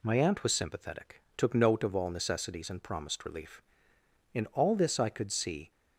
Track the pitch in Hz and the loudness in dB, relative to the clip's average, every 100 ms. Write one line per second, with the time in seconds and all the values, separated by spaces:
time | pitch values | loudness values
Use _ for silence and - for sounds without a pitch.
0 | 113 117 160 202 - - 85 - - - | 2 4 4 2 0 0 -2 -6 -10 -12
1 | - - _ - 123 120 113 110 107 95 | -14 -20 _ 0 2 6 6 6 2 0
2 | 90 87 - 85 - 85 82 90 - 87 | -2 -4 -2 -2 -4 -8 -8 -10 -6 -6
3 | 73 - - 82 78 - _ _ _ _ | -6 -8 -8 -10 -12 -20 _ _ _ _
4 | _ _ _ 123 110 - 165 220 165 - | _ _ _ -4 -4 2 2 4 2 2
5 | 110 - 104 - - 76 - _ _ | -2 -2 -4 -4 -4 -8 -12 _ _